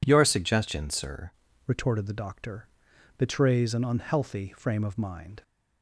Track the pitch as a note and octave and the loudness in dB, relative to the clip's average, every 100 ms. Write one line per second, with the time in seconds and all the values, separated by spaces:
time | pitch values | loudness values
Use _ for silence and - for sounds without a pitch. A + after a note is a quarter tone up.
0 | C3 D3 C#3+ G2+ F2 A2 G#2+ D2+ D2+ - | 6 6 6 2 2 0 0 -4 -4 -6
1 | C#2 C#2+ D#2 _ _ _ - B2 C3+ A2 | -8 -10 -12 _ _ _ -4 -2 0 -2
2 | G2+ G#2 G2 - A#2+ G#2 - _ _ _ | -4 -6 -8 -10 -12 -12 -16 _ _ _
3 | - - B2+ - C3+ B2 A#2 A#2 B2 A#2+ | -20 -2 -2 4 4 4 2 0 0 -2
4 | - D#3 C3 G#2 G2 - C3 G#2 G#2 G2 | 0 -2 -2 -6 -10 -6 -2 -2 -2 -4
5 | G2+ E2+ D#2+ G#2+ _ _ _ _ | -6 -8 -14 -18 _ _ _ _